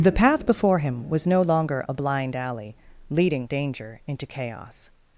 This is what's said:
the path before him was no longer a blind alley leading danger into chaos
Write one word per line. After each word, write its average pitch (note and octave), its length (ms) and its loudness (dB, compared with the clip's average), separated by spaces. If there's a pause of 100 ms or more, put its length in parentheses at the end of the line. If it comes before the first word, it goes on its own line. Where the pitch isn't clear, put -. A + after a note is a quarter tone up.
the E3 100 8
path C#4 360 4
before G3 320 4
him C3+ 300 -4
was D#3 180 0
no F#3 160 4
longer D#3+ 440 0
a C#3 60 -6
blind C3+ 420 -2
alley A#2+ 400 -8 (360)
leading D3+ 340 2
danger B2 640 -4
into C#3 180 -6
chaos - 640 -10 (280)